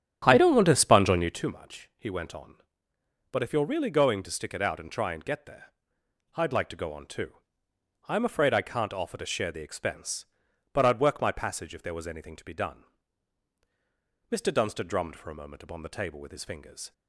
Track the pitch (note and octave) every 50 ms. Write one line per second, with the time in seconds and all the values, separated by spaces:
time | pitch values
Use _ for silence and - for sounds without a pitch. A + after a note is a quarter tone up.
0 | _ _ _ _ - C3 C3 B3 F4 F4+ D4 A#3+ G3 E3+ C#3+ - - - A#2 G2+
1 | G2 F#2+ F#2 F2 F2 E2+ - - - E2+ D#2+ - - _ - - - _ _ _
2 | - A2 F#2 F2 E2 D#2+ - D#2+ C2 - - _ _ _ _ _ _ _ _ _
3 | _ _ _ _ _ _ - B2+ A#2+ - - D3+ D3 E3+ C#4 E4+ C#4+ A#3 D3 D3+
4 | C#3+ C3 A2 G2 F#2 F2 - - - G#2 - F2+ G2 F#2+ D#2+ E2 D#2+ D#2 - -
5 | A2 F#2 E2 D#2 - - C#3+ - _ - - - - _ _ _ _ _ _ _
6 | _ _ _ _ _ _ _ - E3 C3 B2 G#2+ F2+ - - E2+ F#2 D#2+ D2+ D2
7 | C#2+ - - - F#2+ - _ _ _ _ _ _ _ _ _ _ _ _ _ _
8 | _ - D#3+ G#3 A#3+ A3+ - - D3+ C3+ A2+ G#2 F#2+ - - B2 A2 F#2+ - F#2+
9 | F2 - - - - - - - G2+ E2+ D#2 E2 D2+ - - - - G2+ D#2+ -
10 | - - - - - _ _ _ _ _ _ _ _ _ _ C#3 C3 B2 A#2+ A2
11 | C#3 D3 - - B2 G#2 - - - G2+ - - F2+ D#2+ - E2+ - F2 E2+ E2
12 | E2 E2+ D#2+ D#2+ D2+ F2 D#2+ - - - E2+ E2 G2+ D#2+ B1+ A1 _ _ _ _
13 | _ _ _ _ _ _ _ _ _ _ _ _ _ _ _ _ _ _ _ _
14 | _ _ _ _ _ _ A#3+ G3 - G3 D3+ C3+ A2 G#2+ - - G#2 E2 G2 F#2
15 | E2+ D#2+ C#2 - - E2+ D2+ D2+ D2 C#2+ D2 - - - F2 E2 D#2 D#2+ - -
16 | G2+ E2+ D2 D2 C#2+ C#2 D#2 C#2+ - - F#2 D2 - - - - - - _ _
17 | _